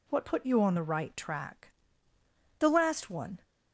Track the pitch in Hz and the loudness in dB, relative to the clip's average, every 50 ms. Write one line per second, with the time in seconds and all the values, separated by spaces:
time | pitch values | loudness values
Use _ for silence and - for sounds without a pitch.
0 | _ _ 285 - - - - - - 262 254 226 208 196 180 170 160 156 156 156 | _ _ -4 -4 -2 -2 -4 -4 0 2 4 4 4 4 2 0 -2 -2 -2 -4
1 | 160 - - - - - 156 147 143 - - _ - - _ _ _ _ _ _ | -4 -6 -10 -12 -8 -6 -6 -6 -6 -10 -14 _ -20 -20 _ _ _ _ _ _
2 | _ _ _ _ _ _ _ _ _ _ _ _ 302 311 302 339 330 320 302 - | _ _ _ _ _ _ _ _ _ _ _ _ 2 4 4 4 4 2 0 -4
3 | - - 185 160 120 - 202 - _ _ _ _ _ _ | -8 -8 -8 -8 -8 -8 -10 -14 _ _ _ _ _ _